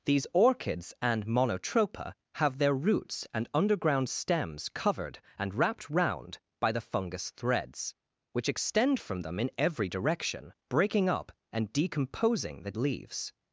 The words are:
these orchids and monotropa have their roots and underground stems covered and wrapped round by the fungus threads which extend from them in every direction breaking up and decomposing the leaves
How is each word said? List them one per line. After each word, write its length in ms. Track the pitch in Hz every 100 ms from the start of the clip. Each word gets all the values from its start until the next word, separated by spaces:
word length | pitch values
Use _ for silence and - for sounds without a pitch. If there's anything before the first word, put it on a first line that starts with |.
these 200 | - 143 135
orchids 600 | 175 240 254 - 85 - -
and 240 | 123 113
monotropa 880 | 104 120 127 95 - 233 208 - - - _
have 220 | - 151 131
their 160 | 143
roots 540 | 135 170 190 - - -
and 140 | 113 113
underground 560 | 151 208 196 160 139 131
stems 600 | - - 170 92 76 -
covered 500 | - 208 127 76 - _ -
and 160 | 98
wrapped 360 | 101 180 226 -
round 500 | 156 160 78 60 - _ _
by 120 | 113
the 100 | 113
fungus 500 | - 110 95 87 -
threads 640 | - 120 117 64 - - - _ _ _
which 160 | 120 131
extend 500 | - - 214 262 269
from 220 | - 92
them 180 | 80 90
in 120 | 127 -
every 320 | 156 151 95
direction 640 | 92 120 170 - - 71 - _
breaking 400 | 131 208 208 185
up 220 | 113 - _ _
and 200 | 113 107
decomposing 920 | 139 175 151 131 - 226 220 98 71
the 80 | 92 101
leaves 560 | 143 87 - - - _ _